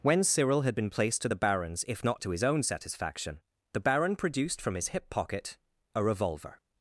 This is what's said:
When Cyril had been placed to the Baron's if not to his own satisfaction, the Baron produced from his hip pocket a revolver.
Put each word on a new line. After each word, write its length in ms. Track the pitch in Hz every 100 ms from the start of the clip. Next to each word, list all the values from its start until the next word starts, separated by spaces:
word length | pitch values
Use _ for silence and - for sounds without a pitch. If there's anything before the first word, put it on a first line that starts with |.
When 200 | 139 175
Cyril 400 | 190 - 131 139
had 100 | 131
been 160 | 113 107
placed 340 | 107 110 -
to 60 | 120
the 80 |
Baron's 480 | 98 104 98 85 85 -
if 180 | 113
not 160 | 120 113
to 80 | 98
his 140 | 87
own 200 | 123 151
satisfaction, 760 | 120 78 - - 85 - 85 76 _ _ _
the 80 | 110
Baron 340 | 135 139 175
produced 460 | 202 180 135 156 -
from 140 | -
his 140 | 92 90
hip 200 | 95 -
pocket 480 | - 90 98 - - _ _ _
a 80 | 113
revolver. 560 | 104 98 98 76 71 - _ _